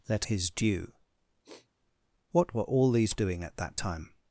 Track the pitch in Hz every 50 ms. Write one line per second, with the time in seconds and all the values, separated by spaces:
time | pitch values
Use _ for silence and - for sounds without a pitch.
0 | _ - 110 107 - - 113 95 87 90 - - 113 110 98 85 85 - _ _
1 | _ _ _ _ _ _ _ _ _ - - - _ _ _ _ _ _ _ _
2 | _ _ _ _ _ _ - 170 175 - - 117 - - 131 131 131 131 120 117
3 | 113 107 - - 110 95 90 87 85 80 - - 90 76 - - - - 85 80
4 | 80 - _ _ _ _